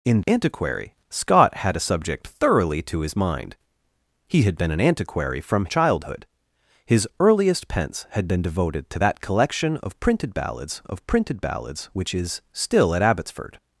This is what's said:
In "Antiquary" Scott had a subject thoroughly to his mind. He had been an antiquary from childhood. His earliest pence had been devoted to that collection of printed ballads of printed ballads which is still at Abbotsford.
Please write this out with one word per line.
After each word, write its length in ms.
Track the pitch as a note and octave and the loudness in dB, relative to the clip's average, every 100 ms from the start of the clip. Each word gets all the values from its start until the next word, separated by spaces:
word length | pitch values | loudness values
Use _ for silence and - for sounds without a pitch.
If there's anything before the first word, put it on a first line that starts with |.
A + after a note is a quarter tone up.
In 180 | - A2+ F2+ | 4 2 4
"Antiquary" 680 | A#3 E3 - D2 G1+ G#1 _ _ | 2 0 -2 -6 -6 -10 _ _
Scott 460 | - - F#3 C3 - | -10 4 6 6 4
had 200 | G2 F2+ | -2 -2
a 20 | |
subject 480 | - F2 E2 D#2 - | -2 -2 -2 -8 -10
thoroughly 540 | _ D4 D#3 E2+ D2+ | _ 4 4 2 -2
to 180 | - E2+ | -4 -4
his 140 | D#2 | -2
mind. 400 | G2+ F#2 C2+ - - _ _ _ _ _ _ _ | 0 -2 -2 -8 -18 _ _ _ _ _ _ _
He 160 | E3+ | 2
had 140 | G#2 D#2+ | 2 2
been 140 | E2+ | -2
an 100 | D#2 | 2
antiquary 600 | B2 B2 - F2 C#2 C2 | 2 0 -4 -4 -4 -4
from 260 | - G#2 F#2+ | -2 -2 0
childhood. 580 | D#3+ D#3+ E2+ D2+ C2 - _ _ _ _ _ | 0 2 0 -4 -12 -14 _ _ _ _ _
His 220 | _ A#2 G#2+ _ | _ 0 0 _
earliest 480 | G3 G#3+ G3 F3 - | 4 6 2 0 -4
pence 380 | G2 D2+ - - | -4 -4 -8 -6
had 160 | A2 F2+ | -4 0
been 140 | F2+ | 0
devoted 480 | E2+ E2 E2+ D2+ C#2+ | 0 0 -2 -2 -8
to 100 | E2+ | 0
that 240 | G2+ - | 0 0
collection 560 | - G2+ C#3 - D#3+ D#3 | -2 0 0 0 -2 -2
of 220 | G2 - | -8 -2
printed 320 | - A#3 C3 | 0 0 -2
ballads 480 | - - - D2 - | -6 -6 -8 -10 -12
of 220 | - F#2+ - | -10 -12 -2
printed 320 | A#3 A3 A2 | 0 0 -4
ballads 480 | B2+ F2+ A#1 D2+ - | -6 -6 -8 -12 -8
which 200 | F#2 F2+ | -6 -4
is 280 | F#2 F2 - _ | -4 -6 -10 _
still 420 | - - A3+ F#2 | -12 0 4 4
at 80 | F2 | 4
Abbotsford. 580 | G#2+ A2+ - - - - _ _ | 2 2 -4 -12 -14 -16 _ _